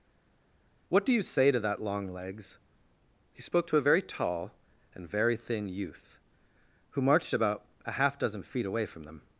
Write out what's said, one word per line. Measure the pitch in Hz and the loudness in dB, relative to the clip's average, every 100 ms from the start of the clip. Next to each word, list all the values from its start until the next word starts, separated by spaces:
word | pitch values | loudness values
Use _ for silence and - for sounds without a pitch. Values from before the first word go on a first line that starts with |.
| _ _ _ _ _ _ _ _ _ | _ _ _ _ _ _ _ _ _
What | 185 | 2
do | 196 | 4
you | 240 | 2
say | - - 135 | 2 4 4
to | 123 | 4
that, | 104 104 | 0 -2
Long | 107 101 95 | -2 -4 -4
Legs?" | 90 92 104 104 - _ _ _ _ _ _ _ | -6 -8 -10 -16 -20 _ _ _ _ _ _ _
He | - | -16
spoke | - 202 202 | -2 0 2
to | 151 | 2
a | |
very | 131 147 | 4 2
tall | - - 101 87 98 _ _ _ _ | 0 -4 -2 -2 -6 _ _ _ _
and | - 85 | -14 -6
very | 104 117 113 | 0 0 0
thin | - 110 101 | -4 -4 -4
youth | 92 90 - - - _ _ _ _ _ _ _ | -6 -8 -10 -20 -20 _ _ _ _ _ _ _
who | - | 0
marched | 131 160 - | 4 2 2
about | 113 107 104 - _ - | 0 2 0 -10 _ -10
a | |
half | 110 139 - | -2 -2 0
dozen | 120 101 | -4 -4
feet | - 127 98 | -6 -4 -2
away | 110 104 | -2 -4
from | 80 | -8
them. | 78 80 _ | -14 -16 _